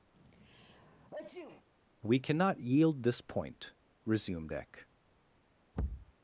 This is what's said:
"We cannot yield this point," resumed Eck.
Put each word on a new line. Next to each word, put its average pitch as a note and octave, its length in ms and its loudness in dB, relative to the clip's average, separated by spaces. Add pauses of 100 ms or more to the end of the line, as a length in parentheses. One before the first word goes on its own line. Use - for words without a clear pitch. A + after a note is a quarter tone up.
(2000)
"We B2 140 4
cannot E3 400 2
yield C#3 440 4
this A#2+ 180 2
point," - 540 -8 (280)
resumed F2 500 0
Eck. - 360 -8 (1400)